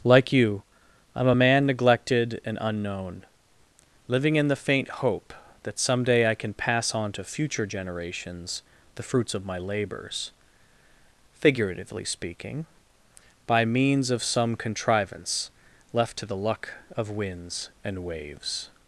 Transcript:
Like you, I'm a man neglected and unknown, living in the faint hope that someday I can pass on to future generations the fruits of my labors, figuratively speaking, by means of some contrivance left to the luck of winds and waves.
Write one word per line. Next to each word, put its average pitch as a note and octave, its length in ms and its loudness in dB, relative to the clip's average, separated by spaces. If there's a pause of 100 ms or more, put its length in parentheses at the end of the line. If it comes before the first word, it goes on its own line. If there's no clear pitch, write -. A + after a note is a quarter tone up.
Like B2+ 300 6
you, A2 300 4 (520)
I'm B2+ 120 2
a B2 80 6
man C3 340 6
neglected B2 760 2
and A2 160 -6
unknown, G2 640 -4 (840)
living C#3+ 300 2
in D3 100 4
the C#3 80 2
faint C3+ 340 0
hope G#2 440 -2 (320)
that G#2+ 120 -8
someday B2 480 4
I A2 100 2
can G#2 180 -6
pass A#2 420 -2
on G#2+ 180 -2
to F#2+ 120 -10
future C#3+ 420 -4
generations F2 960 -8 (320)
the - 80 -10
fruits - 320 0
of G2 100 -6
my F#2 120 -6
labors, G2 760 -6 (1080)
figuratively G#2 640 0
speaking, A2 600 -8 (800)
by A#2 200 4
means C3 440 2
of B2 140 0
some A#2 320 0
contrivance G#2 960 -2 (400)
left A#2 280 0
to - 60 -8
the G2+ 120 -6
luck G#2+ 320 -4 (280)
of A2 120 -4
winds F#2+ 600 -8 (140)
and F#2+ 160 -6
waves. D#2 680 -8 (180)